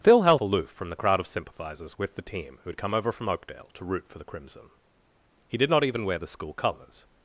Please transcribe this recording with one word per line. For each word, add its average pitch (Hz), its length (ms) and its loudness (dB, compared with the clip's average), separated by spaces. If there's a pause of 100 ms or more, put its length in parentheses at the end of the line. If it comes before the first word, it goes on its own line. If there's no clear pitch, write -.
Phil 226 220 8
held 165 180 8
aloof 98 300 0
from 90 180 -10
the 85 80 -8
crowd 98 240 2
of 87 60 -8
sympathizers 80 720 -12
with 98 160 -6
the - 80 -10
team 69 400 -12
who 107 80 -12
had - 80 -12
come 104 160 -4
over 110 180 -2
from 107 160 -6
Oakdale 71 460 -8
to 92 100 -14
root 90 240 -6
for - 80 -20
the 80 80 -16
crimson; - 460 -16 (760)
he - 120 -8
did 143 100 2
not 151 160 4
even 120 220 -2
wear 92 100 0
the 85 100 -8
school 78 280 -10
colors. - 500 -6 (200)